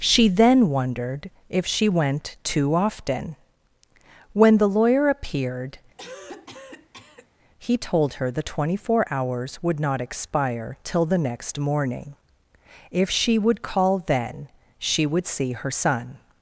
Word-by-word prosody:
She 230 -3 +7
then 230 +4 +6
wondered 130 +4 -4 0.2
if 185 0 -1
she 215 - +2
went 150 -7 -1
too 145 0 0
often. 205 +5 -2 1.0
When 220 +1 +7
the 210 -1 +4
lawyer 240 +8 +3
appeared, 130 - -5 1.8
he 245 0 -1
told 155 - -1
her 130 -2 -4
the 155 - -4
twenty 155 +4 -3
four 225 +2 0
hours 130 -2 -4
would 170 -3 -1
not 135 -4 -2
expire 125 -1 -3
till 170 -2 0
the 190 +4 +1
next 130 -4 -4
morning; 145 -1 -3 0.8
if 185 +2 0
she 230 -2 +3
would 220 0 +1
call 190 0 +1
then, 130 -3 -3 0.3
she 155 - +1
would 170 +5 -1
see 135 -2 -1
her 125 +3 -6
son. 130 0 -1
150 Hz, 130 wpm, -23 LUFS, 130-200 Hz, 1.8 s, She